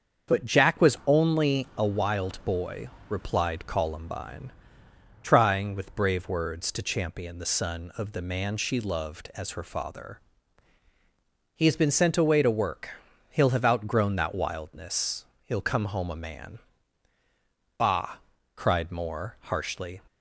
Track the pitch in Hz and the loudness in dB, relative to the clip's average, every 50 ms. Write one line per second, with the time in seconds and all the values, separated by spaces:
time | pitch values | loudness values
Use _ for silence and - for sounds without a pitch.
0 | _ _ _ _ _ - 127 107 - 113 - 143 135 160 - - 175 147 - - | _ _ _ _ _ 2 2 2 2 4 6 6 6 6 6 6 4 4 4 4
1 | - - 143 156 160 165 160 156 156 143 139 135 127 - - - 107 104 98 104 | 2 4 6 6 6 4 4 4 4 2 2 0 -2 -6 -2 -2 0 0 2 0
2 | 95 101 107 101 92 95 - - - 113 95 90 90 87 95 98 - 131 - - | 0 0 0 0 -2 -4 -6 -4 -2 -2 -2 0 -2 -4 -8 -10 -10 -12 -14 -18
3 | - - 104 95 - - - 92 85 85 82 85 - - - 101 90 80 78 76 | -8 -6 -6 -6 -4 0 0 2 2 0 -2 -6 -8 -2 0 0 0 0 -4 -8
4 | 80 82 - - - 57 60 - - - - - - - - - - - - - | -8 -8 -10 -10 -10 -12 -12 -14 -14 -16 -16 -20 -20 -20 -20 -20 -20 -20 -20 -20
5 | - - - - - - 156 127 113 104 98 98 101 104 98 98 92 - - - | -20 -20 -20 -16 2 6 6 8 8 6 2 0 -2 -4 -6 -8 -8 -8 -2 0
6 | 104 95 92 92 - - 95 85 82 85 82 82 - - - - 101 - - 110 | 2 2 2 0 -2 -4 -4 -4 -2 -4 -6 -6 -8 -6 -6 -6 -6 -4 -4 -4
7 | 90 82 - - 90 85 87 87 - - - - 98 87 85 82 85 - - - | -4 -4 -6 -8 -10 -10 -10 -8 -4 -2 -2 -2 -2 -2 -4 -6 -8 -8 -6 -6
8 | 104 107 - 95 87 90 90 92 95 101 107 107 - - 135 123 107 98 87 82 | -6 -6 -6 -6 -4 -4 -4 -2 -2 -2 -2 -4 -2 -2 -2 -2 -2 -2 -2 -2
9 | 78 78 80 - - - - - 131 - - - 85 - - 82 - - - - | -4 -6 -10 -12 -18 -14 -10 -8 -8 -8 -8 -10 -10 -6 -6 -6 -6 -6 -10 -12
10 | - - - - _ _ _ _ _ _ _ _ _ _ _ _ _ _ _ _ | -14 -14 -16 -18 _ _ _ _ _ _ _ _ _ _ _ _ _ _ _ _
11 | _ _ _ _ _ _ _ _ _ _ _ _ 160 160 156 - 165 147 - - | _ _ _ _ _ _ _ _ _ _ _ _ 2 2 4 4 2 2 4 2
12 | 180 170 165 175 160 151 151 151 135 123 110 107 104 85 71 _ - - - - | 2 2 4 2 4 4 4 4 4 4 2 2 0 -2 -4 _ -14 -16 -16 -18
13 | _ _ _ _ _ _ - - 143 127 123 120 120 117 120 110 107 104 - 113 | _ _ _ _ _ _ 2 4 4 4 4 4 4 4 2 2 0 0 2 2
14 | 104 101 98 90 80 80 92 95 82 78 82 80 78 78 - - 85 - - - | 2 4 2 0 -2 -2 -2 -2 -2 -2 -2 -6 -10 -12 -14 -16 -12 -6 -4 -4
15 | - - - - - _ _ _ _ _ 123 101 - - - 117 104 98 95 98 | -4 -4 -6 -10 -14 _ _ _ _ _ -4 -4 -2 -2 -2 -2 -2 -2 -4 -4
16 | 90 87 80 80 82 80 78 - - - 107 113 _ _ _ _ _ _ _ _ | -4 -4 -6 -8 -8 -10 -12 -12 -14 -16 -16 -18 _ _ _ _ _ _ _ _
17 | _ _ _ _ _ _ _ _ _ _ _ _ _ _ _ _ 117 104 92 90 | _ _ _ _ _ _ _ _ _ _ _ _ _ _ _ _ 2 2 2 0
18 | - - - - _ _ _ _ _ _ _ - - 110 90 85 82 85 87 85 | -2 -6 -12 -18 _ _ _ _ _ _ _ -2 0 0 2 2 -2 -4 -6 -6
19 | 85 80 80 76 87 113 - _ - - 92 80 78 - - - 90 87 90 95 | -6 -6 -6 -6 -8 -10 -12 _ -6 -4 -4 -4 -4 -6 -8 -8 -10 -10 -10 -14
20 | _ _ _ _ | _ _ _ _